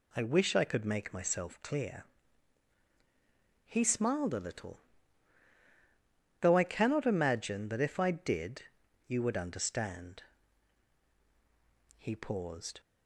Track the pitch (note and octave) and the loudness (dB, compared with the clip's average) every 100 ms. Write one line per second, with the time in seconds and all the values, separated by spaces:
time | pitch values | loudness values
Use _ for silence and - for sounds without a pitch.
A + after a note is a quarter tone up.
0 | _ - A2+ E3 G3 G3 D#3 B2 G#2 G#2+ | _ -4 2 2 4 2 2 0 0 -2
1 | - F#2+ F#2+ - F2 - - C#3+ G#2 - | -4 -8 -4 -4 -6 -10 -6 -4 -4 -8
2 | - _ _ _ _ _ _ _ _ _ | -18 _ _ _ _ _ _ _ _ _
3 | _ _ _ _ _ _ _ A#3 A3+ - | _ _ _ _ _ _ _ 2 2 2
4 | A3 D4 - A2 F2 - F#2 F2 _ _ | 0 0 0 -2 -6 -10 -14 -16 _ _
5 | _ _ _ _ _ _ _ _ _ _ | _ _ _ _ _ _ _ _ _ _
6 | _ _ _ _ F3 F3+ F3+ - A3+ D4+ | _ _ _ _ 6 6 4 2 4 4
7 | B3+ F#3+ C#3+ A#2 - G2+ G#2+ A2+ C#3+ - | 2 4 4 2 -2 -4 -4 0 0 0
8 | F#3 E3 - F2 E2+ C3 - _ _ _ | 0 0 0 0 -2 -10 -18 _ _ _
9 | _ B2 A#2+ G#2 F2 F#2 - - G#2+ F2 | _ 0 0 -2 -4 -6 -4 -2 -4 -6
10 | F2+ F#2 - _ _ _ _ _ _ _ | -14 -18 -20 _ _ _ _ _ _ _
11 | _ _ _ _ _ _ _ _ _ - | _ _ _ _ _ _ _ _ _ -12
12 | - A2 - G#2 F2 E2 - - _ _ | -8 -8 -4 -6 -6 -10 -12 -14 _ _